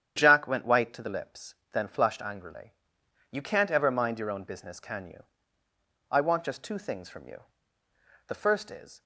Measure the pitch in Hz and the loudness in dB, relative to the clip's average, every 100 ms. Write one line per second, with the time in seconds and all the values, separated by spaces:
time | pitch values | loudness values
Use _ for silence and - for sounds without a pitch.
0 | _ - 147 147 147 127 - 120 117 - | _ 4 8 8 4 -4 4 4 4 -6
1 | 113 95 - - - _ _ 113 104 - | -8 -8 -8 -18 -20 _ _ -4 -4 0
2 | 113 - 107 101 87 57 - _ _ _ | 0 0 -10 -10 -14 -16 -18 _ _ _
3 | _ _ _ 135 143 208 202 151 139 123 | _ _ _ -12 -2 0 2 4 2 2
4 | 117 113 107 98 95 92 92 87 - 107 | 0 -2 -4 -6 -8 -12 -12 -14 -10 -10
5 | 90 - - _ _ _ _ _ _ _ | -10 -18 -20 _ _ _ _ _ _ _
6 | _ 139 151 165 160 123 - 208 - 98 | _ 2 2 0 -2 -8 -10 -8 -6 -8
7 | 90 87 62 - _ _ _ _ _ _ | -10 -16 -16 -18 _ _ _ _ _ _
8 | _ _ _ - 208 208 - 90 - - | _ _ _ 0 2 2 -2 -16 -16 -20